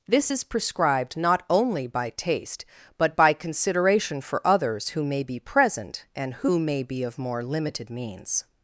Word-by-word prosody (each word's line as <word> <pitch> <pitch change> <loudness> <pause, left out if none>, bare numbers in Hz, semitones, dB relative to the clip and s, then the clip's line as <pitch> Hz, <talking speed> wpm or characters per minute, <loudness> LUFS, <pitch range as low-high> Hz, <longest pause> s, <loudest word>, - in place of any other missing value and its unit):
This 280 +4 +3
is 270 -2 0
prescribed 160 - 0
not 175 +2 +3
only 190 - +2
by 120 -1 -4
taste - - -4 0.3
but 160 -1 +2
by 155 -2 +8
consideration 175 +1 +1
for - - -5
others 180 - +2
who 155 - -3
may 140 -1 -2
be 125 -2 -8
present 270 - +1
and 130 -2 -6
who 175 - +1
may 145 -4 -1
be 130 0 -6
of 120 -1 -6
more 120 -2 -5
limited 150 -4 -5
means. 115 -5 -4
150 Hz, 165 wpm, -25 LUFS, 125-180 Hz, 0.3 s, by